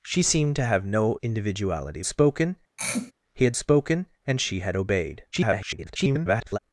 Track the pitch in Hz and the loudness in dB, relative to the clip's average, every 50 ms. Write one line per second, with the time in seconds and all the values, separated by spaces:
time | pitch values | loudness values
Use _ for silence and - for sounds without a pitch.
0 | _ - - 175 175 - - 160 151 147 143 147 127 117 107 95 101 98 101 110 | _ -2 0 0 2 2 2 2 2 2 2 0 0 2 2 0 2 2 2 2
1 | 110 110 113 - - 117 113 110 104 104 95 98 104 95 85 78 67 73 73 73 | 4 2 0 0 -2 -2 -2 -2 -2 -2 -2 0 -2 -2 -2 -2 -4 -8 -8 -8
2 | 90 - - - 147 147 143 - 160 175 185 _ _ _ _ - - - - 233 | -8 -6 2 4 4 4 4 2 -2 -2 -2 _ _ _ _ -10 -8 -4 -4 -6
3 | - - _ _ _ _ _ - 131 123 123 - - - 147 147 143 - 165 175 | -6 -8 _ _ _ _ _ 2 2 2 2 -2 2 4 4 4 4 2 -2 -2
4 | 185 _ _ _ _ - 131 131 - - 95 92 90 101 87 95 98 104 101 92 | -2 _ _ _ _ -2 -2 -2 -2 -2 -4 -4 -2 -2 -2 -2 0 0 0 0
5 | 82 71 - - - _ - - 165 110 - 98 - - - - - - - - | 0 -4 -8 -14 -16 _ -2 0 2 2 0 0 -2 -8 -10 -10 -10 -10 -4 0
6 | - 135 135 - 165 - 104 113 - - 101 101 _ _ | 2 2 2 2 2 0 0 -2 -2 -4 -8 -8 _ _